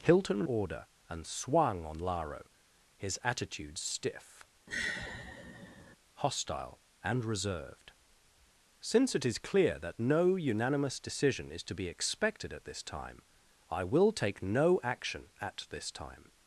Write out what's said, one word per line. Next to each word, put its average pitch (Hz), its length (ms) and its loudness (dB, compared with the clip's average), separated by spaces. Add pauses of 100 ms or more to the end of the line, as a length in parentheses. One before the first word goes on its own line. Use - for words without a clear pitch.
Hilton 185 440 6
order 113 420 -2 (240)
and 82 160 -8
swung 123 580 2
on 78 140 -8
Laro, 82 460 -4 (520)
his - 280 -6
attitude 98 540 -4
stiff, - 680 -6 (1700)
hostile 69 680 -4 (220)
and 113 220 0
reserved. 95 680 -4 (880)
"Since 254 360 4
it 143 100 0
is 113 140 0
clear 127 400 2
that 87 180 -8
no 160 380 4
unanimous 135 640 0
decision 98 500 0
is 82 140 -10
to - 100 -8
be 90 140 -4
expected - 640 -2
at 73 120 -12
this - 200 -12
time 64 380 -10 (480)
I 90 140 0
will 170 280 6
take 104 300 -2
no 139 400 4
action - 460 -4 (140)
at - 260 -8
this 76 220 -8
time. 69 420 -14 (140)